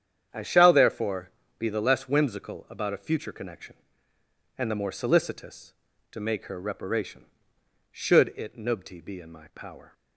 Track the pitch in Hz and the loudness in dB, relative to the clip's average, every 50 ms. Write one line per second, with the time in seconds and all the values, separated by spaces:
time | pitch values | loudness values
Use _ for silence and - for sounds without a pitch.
0 | _ _ _ _ _ _ - 117 101 - - 175 175 180 151 143 127 117 - - | _ _ _ _ _ _ -12 -12 -10 2 6 8 8 10 10 8 6 6 4 0
1 | 113 101 95 92 92 - _ _ _ _ _ _ 113 110 101 107 107 123 131 127 | -4 -2 -2 -6 -8 -12 _ _ _ _ _ _ -4 -2 -2 0 2 2 0 0
2 | - - 139 147 151 123 98 101 - - 98 85 - _ 101 101 107 101 101 - | 0 0 2 2 2 2 -2 -6 -10 -10 -12 -12 -12 _ -8 -6 -4 -4 -4 -6
3 | _ - 160 156 - 107 - - 101 92 85 - - - - _ _ _ _ _ | _ -4 -4 -4 -4 -8 -10 -10 -10 -12 -10 -14 -16 -20 -20 _ _ _ _ _
4 | _ _ _ _ _ _ _ _ _ _ _ - 127 110 110 104 101 98 - - | _ _ _ _ _ _ _ _ _ _ _ -6 -4 -4 -2 -2 -4 -6 -6 -4
5 | - 120 156 170 - - - - - - - - - - _ _ _ _ _ _ | 0 2 2 2 2 0 -10 -10 -12 -16 -16 -18 -20 -20 _ _ _ _ _ _
6 | _ _ - 110 104 110 113 101 - - 98 90 92 104 98 - 98 95 110 113 | _ _ -10 -6 -2 -2 -2 -4 -4 -10 -10 -6 -6 -6 -6 -6 -6 -4 -2 -2
7 | 95 - - 71 67 _ _ _ _ _ _ _ _ _ _ _ _ _ _ - | -4 -4 -12 -18 -20 _ _ _ _ _ _ _ _ _ _ _ _ _ _ -12
8 | - - 180 160 131 107 - - 113 104 _ - 107 117 120 98 87 - 95 85 | 0 6 6 6 6 6 0 -8 -10 -10 _ -6 -2 -2 -2 -2 -4 -14 -14 -12
9 | 78 98 98 90 82 82 82 80 78 82 _ - - 95 80 69 71 - _ _ | -10 -10 -10 -10 -10 -12 -16 -16 -18 -20 _ -14 -14 -14 -14 -14 -18 -20 _ _
10 | _ _ _ | _ _ _